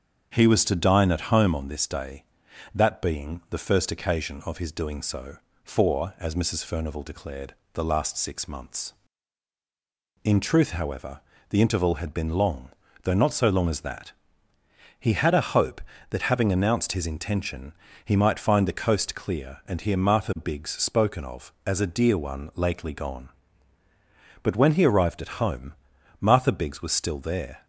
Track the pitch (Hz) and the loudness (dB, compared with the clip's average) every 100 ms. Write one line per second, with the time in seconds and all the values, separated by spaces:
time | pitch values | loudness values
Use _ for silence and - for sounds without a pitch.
0 | _ _ _ - 113 107 - 90 95 98 | _ _ _ 6 6 6 4 2 6 6
1 | 95 80 - 110 101 73 67 73 - 71 | 6 2 4 4 4 2 -4 -6 -4 -4
2 | 67 67 _ _ _ - - 95 107 101 | -6 -12 _ _ _ -20 -10 2 2 2
3 | 92 78 73 85 _ - - 95 - - | -2 -2 -6 -10 _ -8 0 0 0 -4
4 | 98 82 78 71 85 78 80 80 78 73 | -2 -2 -4 -8 -10 -6 -6 -4 -6 -6
5 | - 67 65 73 _ _ - - 92 69 | -8 -10 -12 -18 _ _ -4 2 2 2
6 | 90 - 85 80 82 80 - 82 80 76 | -4 -6 -4 -2 -2 -6 -6 -6 -4 -8
7 | 71 - - 67 69 _ _ - 80 78 | -10 -12 -12 -10 -12 _ _ -6 0 0
8 | 76 - - - - 69 62 - - _ | -2 -6 -8 -8 -10 -10 -12 -12 -12 _
9 | _ _ _ _ _ _ _ _ _ _ | _ _ _ _ _ _ _ _ _ _
10 | _ _ 107 101 - 165 151 85 76 67 | _ _ 2 2 4 2 2 -2 -6 -6
11 | 67 71 _ _ _ 101 110 101 87 82 | -10 -14 _ _ _ 2 4 4 2 0
12 | 82 82 80 85 101 76 - _ _ _ | -2 -2 -2 0 0 -2 -12 _ _ _
13 | - 92 139 - 117 95 87 76 69 58 | 0 2 2 2 2 2 0 -2 -8 -12
14 | - _ _ _ _ _ _ _ - _ | -16 _ _ _ _ _ _ _ -20 _
15 | 120 101 156 175 - 123 - - - - | 0 2 2 2 2 2 2 -4 -16 -16
16 | - 101 - 123 110 92 101 113 - 95 | -8 -6 0 2 2 4 2 0 -2 -4
17 | 82 80 - 101 - 65 67 - - - | -6 -8 -4 -4 -4 -10 -14 -18 -20 -20
18 | - 98 104 - - 104 92 - - 104 | 0 4 4 2 2 4 2 0 0 0
19 | - - - 82 65 69 - 87 107 95 | 0 -8 -6 -6 -6 -16 -8 -4 0 2
20 | 98 107 95 85 78 73 78 - - 113 | 4 2 0 -6 -4 -6 -8 -6 0 2
21 | 107 - 67 62 - _ - 95 98 101 | 0 -2 -10 -12 -16 _ -4 -2 -2 2
22 | 120 95 71 67 73 - 87 85 82 73 | 2 2 -2 -8 -10 -2 -2 -2 -8 -6
23 | 71 65 65 _ _ _ _ _ _ _ | -8 -8 -16 _ _ _ _ _ _ _
24 | _ _ - - 110 98 147 156 160 101 | _ _ -20 -4 -2 4 4 6 4 4
25 | 87 - - - 110 64 67 - _ _ | 2 -2 -12 -4 -4 -4 -10 -16 _ _
26 | _ _ 101 123 - 95 80 - 82 - | _ _ 4 4 4 0 -6 -6 -6 -4
27 | - 73 76 90 67 67 | -4 -6 -4 -6 -6 -12